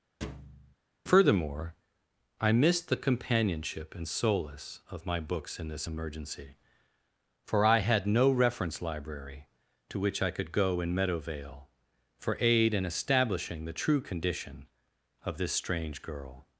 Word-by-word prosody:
Furthermore 85 - +4 0.6
I 110 -1 +4
missed 165 +9 +4
the - - 0
companionship 105 - -1
and 85 -2 -7
solace 80 -8 -2
of 85 - -10
my 85 -1 -1
books 75 - -5
in 80 - -7
this 75 0 -5
emergency, 80 -3 -8 0.9
for 105 0 +3
I 115 +1 +7
had 105 -1 +2
no 120 +6 +5
reference 120 - +1
library 75 -3 -8 0.4
to - - -5
which 100 0 -1
I 95 - +2
could 85 -2 -5
go 95 -3 +1
in 85 0 -2
Meadowvale 80 -6 -3 0.6
for - - -2
aid 115 -2 +5
in 95 -2 0
establishing 90 -4 0
the 80 0 -6
true 150 -2 +3
condition 85 - -5 0.6
of - - -5
this - - -1
strange 80 -5 -2
girl. 70 -4 -11
85 Hz, 135 wpm, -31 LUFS, 80-110 Hz, 0.9 s, I